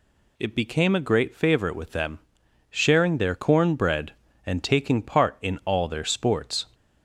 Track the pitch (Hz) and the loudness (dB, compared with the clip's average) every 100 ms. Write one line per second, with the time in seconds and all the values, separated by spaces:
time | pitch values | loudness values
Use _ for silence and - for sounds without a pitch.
0 | _ _ _ _ 117 123 110 156 180 190 | _ _ _ _ -6 -4 -4 0 0 0
1 | 131 113 120 - 160 151 92 80 80 82 | 2 2 0 -2 0 2 0 -6 -8 -6
2 | 78 80 _ _ _ _ _ - - 156 | -6 -8 _ _ _ _ _ -2 2 4
3 | 175 156 92 90 - 156 170 151 92 76 | 4 0 0 -2 2 4 2 0 0 0
4 | 76 _ _ _ - 92 - 139 139 120 | -6 _ _ _ -6 -4 0 0 2 -2
5 | - 151 120 - 98 92 - 95 85 78 | 0 0 0 -2 -6 -6 -2 -2 -2 -4
6 | 76 - 120 98 73 - - _ _ _ | -6 -2 -2 -2 -4 -8 -8 _ _ _